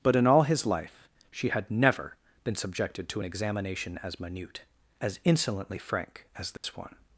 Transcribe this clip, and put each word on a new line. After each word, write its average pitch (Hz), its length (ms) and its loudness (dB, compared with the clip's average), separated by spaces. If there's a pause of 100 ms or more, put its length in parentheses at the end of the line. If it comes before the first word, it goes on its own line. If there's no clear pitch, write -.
But 127 120 4
in 123 120 6
all 147 160 8
his 147 220 0
life 85 420 -4 (220)
she - 200 -4
had 104 220 -2
never 110 460 2 (260)
been 110 120 -2
subjected 95 520 -4
to - 140 -6
an 101 60 -4
examination 95 760 -4
as 90 200 -10
minute, 90 420 -10 (380)
as 101 240 -2
insolently 107 540 2
frank - 480 -6 (100)
as 92 160 -10
this - 240 -12
one. - 180 -14 (220)